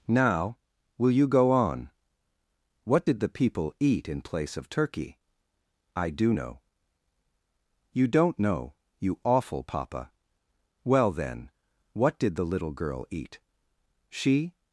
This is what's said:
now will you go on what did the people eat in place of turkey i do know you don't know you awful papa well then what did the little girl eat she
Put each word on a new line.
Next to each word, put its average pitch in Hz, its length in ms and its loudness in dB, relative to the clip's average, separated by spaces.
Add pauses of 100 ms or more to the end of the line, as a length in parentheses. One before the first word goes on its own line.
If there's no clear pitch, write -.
now 113 500 2 (400)
will 123 140 4
you 135 160 4
go 127 240 6
on 78 400 0 (920)
what 143 240 2
did 123 160 0
the 101 80 0
people 90 520 -2
eat 131 280 0
in 71 140 -4
place - 340 -6
of - 120 -10
turkey 143 500 -6 (760)
i 87 140 -2
do 110 220 2
know 64 280 -4 (1300)
you 127 160 2
don't 160 320 2
know 76 340 -2 (260)
you 95 240 -2
awful 120 400 0
papa 67 480 -8 (720)
well 123 280 2
then 62 380 -8 (420)
what 131 260 -2
did 98 180 -2
the 90 100 -2
little 82 260 -4
girl 69 380 -8
eat - 300 -10 (680)
she 147 440 -2 (180)